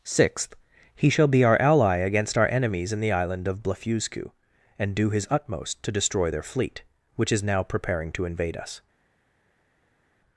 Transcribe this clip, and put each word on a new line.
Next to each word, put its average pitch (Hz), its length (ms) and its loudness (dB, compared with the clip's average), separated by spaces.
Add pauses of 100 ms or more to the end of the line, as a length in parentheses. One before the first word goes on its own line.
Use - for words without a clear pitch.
"Sixth. - 520 0 (400)
He 147 140 4
shall 151 180 4
be 131 160 4
our 113 180 6
ally 123 360 4
against 101 400 0
our 110 100 4
enemies 110 440 -2
in 107 80 -4
the 110 120 0
island 90 360 -2
of 95 140 -4
Blefuscu, 107 680 -6 (480)
and 101 160 -2
do 107 140 2
his 101 200 -2
utmost - 540 -4
to - 80 -4
destroy 98 400 0
their 78 140 -4
fleet, - 400 -6 (320)
which - 160 0
is 107 120 0
now 98 200 0
preparing 82 500 -4
to 90 120 -4
invade 85 300 -4
us. - 260 -14 (1600)